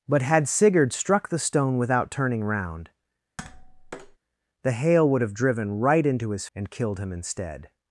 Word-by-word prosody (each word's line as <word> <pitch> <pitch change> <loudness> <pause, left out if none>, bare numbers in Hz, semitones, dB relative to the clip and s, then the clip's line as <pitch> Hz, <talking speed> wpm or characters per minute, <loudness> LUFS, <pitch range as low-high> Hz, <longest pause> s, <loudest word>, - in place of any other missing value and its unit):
But 145 0 +2
had 155 +2 +3
Sigurd 170 - +4
struck 200 +1 0
the 170 - -3
stone 135 -3 0
without 125 0 0
turning 125 -5 -2
round, 90 -6 -5 1.7
the 130 - 0
hail 160 +5 +4
would 135 -2 +1
have 110 -4 -2
driven 115 -3 -2
right 145 +6 +3
into 125 -6 -1
his 100 -1 -6
and 100 0 -9
killed 105 -5 -5
him 95 -2 -8
instead. 85 -4 -9
125 Hz, 160 wpm, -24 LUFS, 105-145 Hz, 1.7 s, Sigurd